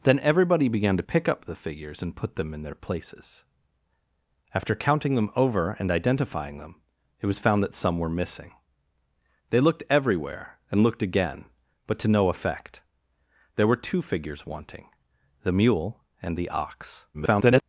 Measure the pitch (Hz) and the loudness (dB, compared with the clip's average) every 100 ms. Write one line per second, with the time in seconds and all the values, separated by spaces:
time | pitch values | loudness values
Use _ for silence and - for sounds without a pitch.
0 | 135 131 139 160 180 170 131 113 101 92 | 4 2 2 2 4 2 2 2 2 0
1 | - 165 165 - - 85 - 76 76 76 | 0 0 0 -4 -8 -10 -10 -10 -12 -8
2 | 87 - 107 - 78 76 76 - - 87 | -8 -6 -8 -6 -8 -8 -10 -12 -6 -6
3 | - - - - _ _ _ _ _ _ | -8 -20 -20 -20 _ _ _ _ _ _
4 | _ _ _ _ _ 95 - 107 - 151 | _ _ _ _ _ -6 -2 -2 0 0
5 | 143 131 104 - 131 104 85 107 98 85 | 0 0 0 0 2 2 -2 -2 0 0
6 | 120 135 135 82 71 73 76 - _ _ | 0 0 -2 -6 -8 -12 -16 -18 _ _
7 | _ _ 101 95 117 104 98 - 95 87 | _ _ -4 0 2 2 0 -2 -2 -2
8 | 82 82 90 - - _ _ _ _ _ | -4 -4 -4 -8 -16 _ _ _ _ _
9 | _ _ _ _ _ 120 147 160 - 147 | _ _ _ _ _ 4 4 2 0 2
10 | 131 90 69 - - - _ 101 113 - | 2 0 -2 -10 -14 -20 _ 4 4 2
11 | 104 95 85 69 - _ _ _ - 104 | 0 0 0 -6 -18 _ _ _ -6 -2
12 | 107 104 95 - 95 71 - - _ _ | 2 4 4 0 -4 -6 -14 -20 _ _
13 | _ _ _ _ _ - 107 120 - 185 | _ _ _ _ _ 0 2 2 0 -4
14 | - 90 76 73 - 78 - - - _ | -2 -6 -6 -12 -12 -12 -12 -18 -20 _
15 | _ _ _ _ 95 92 117 92 90 - | _ _ _ _ -2 4 4 2 -2 -10
16 | _ _ 87 87 85 76 76 - - - | _ _ -8 -6 -4 -6 -6 -12 -16 -18
17 | _ 76 78 104 123 127 | _ -4 2 4 6 6